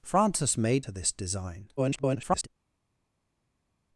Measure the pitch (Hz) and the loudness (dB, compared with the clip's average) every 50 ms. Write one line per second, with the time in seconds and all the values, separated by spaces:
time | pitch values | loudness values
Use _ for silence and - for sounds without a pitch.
0 | - - - 185 214 214 - - 151 127 - 117 110 113 127 139 131 - 98 95 | -6 2 4 4 4 4 2 0 0 0 0 2 2 2 2 2 0 -4 -10 -4
1 | 87 - - - 101 90 98 98 92 92 90 98 101 - _ - 131 135 139 - | -4 -4 -4 -4 -6 -4 -4 -4 -4 -6 -10 -10 -16 -10 _ 0 0 0 0 0
2 | - 131 135 139 - - 180 - - - _ _ _ _ _ _ _ _ _ _ | 0 0 0 -2 0 0 0 0 0 -10 _ _ _ _ _ _ _ _ _ _
3 | _ _ _ _ _ _ _ _ _ _ _ _ _ _ _ _ _ _ _ | _ _ _ _ _ _ _ _ _ _ _ _ _ _ _ _ _ _ _